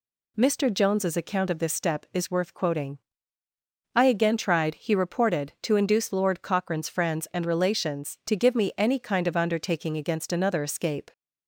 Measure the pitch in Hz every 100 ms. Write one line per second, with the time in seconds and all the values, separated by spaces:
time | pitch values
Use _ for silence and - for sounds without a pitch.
0 | _ _ _ - 262 - 262 190 196 208
1 | 180 170 - 202 185 165 160 - 175 151
2 | _ - - 180 175 - 180 160 139 143
3 | _ _ _ _ _ _ _ _ _ 233
4 | 262 202 214 226 - 170 156 - - 196
5 | 180 - 233 165 143 _ - 208 202 214
6 | - 185 190 180 - 180 - 160 156 -
7 | 170 160 - 175 170 170 185 214 160 143
8 | 143 - - 196 247 240 202 - 214 262
9 | - 190 170 170 170 165 - 165 165 156
10 | 151 160 - 175 190 175 143 - 160 143
11 | - _ _ _